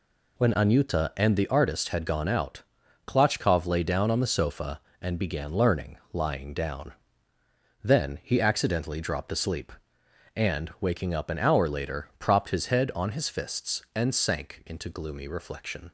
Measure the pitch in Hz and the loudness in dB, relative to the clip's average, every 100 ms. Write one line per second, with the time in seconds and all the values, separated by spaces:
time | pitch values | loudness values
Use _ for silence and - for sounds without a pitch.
0 | _ _ _ _ 120 101 104 123 139 80 | _ _ _ _ 2 6 6 6 4 2
1 | 80 - 107 98 98 135 113 76 - 85 | 0 2 4 4 4 4 2 0 -2 -2
2 | 82 78 80 113 69 - _ _ _ _ | 0 -2 0 -2 -2 -8 _ _ _ _
3 | - 131 143 - 104 90 87 87 85 90 | -2 2 4 4 4 4 4 0 2 2
4 | 107 117 127 - 80 - 69 76 _ _ | 2 2 0 0 0 -2 -8 -8 _ _
5 | 92 87 92 80 71 87 120 80 - - | -4 -2 -2 -4 -4 2 4 2 -4 -16
6 | _ 87 78 67 69 71 80 69 69 - | _ -4 -2 -4 -6 -4 -4 -4 -12 -16
7 | _ _ _ _ _ _ _ _ 101 131 | _ _ _ _ _ _ _ _ 2 2
8 | 69 71 - 101 107 - 87 85 78 78 | 2 -8 0 2 2 2 0 -2 -2 -6
9 | 80 76 - 95 104 80 - - _ _ | -4 -4 -4 -4 -2 -4 -6 -20 _ _
10 | _ _ _ - 107 76 82 - 92 87 | _ _ _ -2 0 0 -6 -4 -2 -2
11 | 92 80 76 82 120 147 82 71 69 71 | -2 -2 -4 -2 2 4 2 -2 -6 -8
12 | - _ - 101 - 90 - 123 131 - | -10 _ 2 2 2 -4 0 0 0 -2
13 | 90 131 - - - - - - _ 110 | -4 -4 -6 -6 -8 -8 -6 -8 _ -2
14 | 120 - - 76 73 - - 80 87 - | -2 0 -2 -2 -6 -16 -14 -10 -8 -8
15 | 78 71 69 85 - - - 69 82 | -8 -8 -8 -8 -8 -12 -10 -12 -12